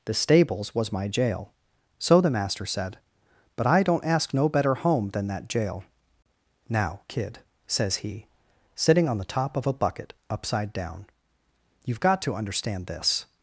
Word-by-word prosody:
The 110 - -3
stables 150 -8 +4
was 115 -2 -2
my 100 -1 -3
jail, 120 +3 -1 0.5
so 170 +2 +7
the 175 -4 +3
Master 100 -3 -3
said, 95 -1 -4 0.6
but - - 0
I 185 +4 +6
don't 175 -3 +1
ask 160 -1 +1
no 140 +3 +3
better 140 -3 +2
home 145 -8 +1
than 100 0 -4
that 95 -2 -7
jail. 100 -5 -3 0.8
"Now, - - -2
Kid," - - -6 0.3
says 95 - +1
he, 105 +1 -10 0.5
sitting 160 0 +5
on 115 - -1
the 95 - -6
top 130 +6 -3
of 135 - -3
a 135 - +2
bucket 135 - -4 0.2
upside 105 -1 -3
down, 95 0 -9 0.8
"you've 120 -3 -4
got 190 0 +3
to 140 - -3
understand 100 -2 -4
this. - - +1
115 Hz, 165 wpm, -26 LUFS, 100-155 Hz, 0.8 s, so